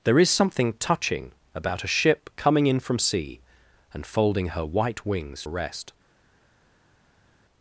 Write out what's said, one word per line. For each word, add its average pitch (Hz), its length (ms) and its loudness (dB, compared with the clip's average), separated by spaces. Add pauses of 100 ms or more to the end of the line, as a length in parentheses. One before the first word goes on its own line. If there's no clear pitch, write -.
There 120 160 6
is 175 120 6
something 127 420 0
touching 73 580 -4 (220)
about 90 300 -6
a 95 100 -6
ship - 420 0
coming 147 300 4
in 131 140 2
from 127 180 -2
sea 73 440 -2 (520)
and 78 100 -8
folding 101 460 0
her 82 160 -4
white 104 400 -2
wings 82 380 -6
a - 40 -12
rest. 82 460 -8 (1700)